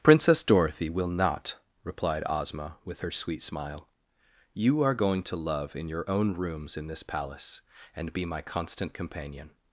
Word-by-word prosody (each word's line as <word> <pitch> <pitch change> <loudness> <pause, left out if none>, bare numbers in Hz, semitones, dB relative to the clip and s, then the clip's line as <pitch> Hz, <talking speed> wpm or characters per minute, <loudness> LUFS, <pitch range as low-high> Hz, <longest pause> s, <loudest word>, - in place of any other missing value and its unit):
"Princess 160 +1 +10
Dorothy 85 -5 +4
will 90 +2 -1
not," 90 0 +1 0.3
replied - - -2
Ozma 75 +2 -3
with - - -10
her - - -4
sweet - - -1
smile. 75 0 -4 0.7
"You 130 +8 +3
are 135 -2 +4
going 100 -4 +2
to 90 - -4
love 80 -4 -4
in 80 +3 -6
your 80 +3 -5
own 100 +1 +1
rooms 80 -4 -4
in 75 0 -7
this 80 0 -2
palace, 70 -1 -5 0.3
and 80 0 -6
be 90 - -2
my 80 -2 -5
constant - - -4
companion." 70 +1 -9
80 Hz, 165 wpm, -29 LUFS, 75-95 Hz, 0.7 s, Princess